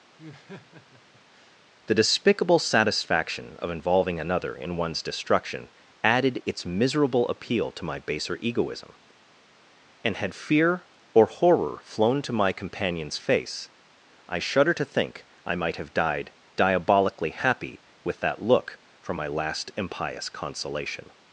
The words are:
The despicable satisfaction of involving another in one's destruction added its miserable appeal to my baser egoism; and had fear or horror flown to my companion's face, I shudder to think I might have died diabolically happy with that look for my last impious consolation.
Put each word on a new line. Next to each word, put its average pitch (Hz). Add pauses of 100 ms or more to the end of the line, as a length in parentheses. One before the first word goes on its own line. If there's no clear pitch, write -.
(1900)
The 113
despicable 175
satisfaction 95
of 87
involving 87
another 78
in 80
one's 82
destruction - (340)
added 123
its -
miserable 123
appeal 87
to -
my 71
baser 76
egoism; 101 (1120)
and 104
had 95
fear 165 (300)
or 110
horror 101
flown 120
to -
my 98
companion's 87
face, - (600)
I 87
shudder 143
to 151
think - (200)
I 87
might 85
have 78
died 76 (220)
diabolically 95
happy - (220)
with -
that 76
look - (220)
for -
my 78
last 76
impious 78
consolation. 71 (220)